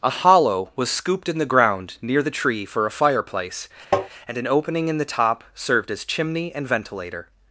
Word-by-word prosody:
A 125 - +3
hollow 130 - +5
was 125 -2 -1
scooped 185 +4 0
in 165 - -3
the 155 - 0
ground 110 -9 +3
near 130 +5 +1
the 155 - -3
tree 110 -8 -1
for 105 +2 -1
a - - -7
fireplace, 100 -11 -1 0.6
and 120 - -9
an 120 - -3
opening 160 +3 0
in 155 -1 -1
the 150 - 0
top 115 -3 0
served - - 0
as - - -6
chimney 165 +1 -3
and 145 -1 -7
ventilator. 100 -7 -5
130 Hz, 190 wpm, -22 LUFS, 110-160 Hz, 0.6 s, hollow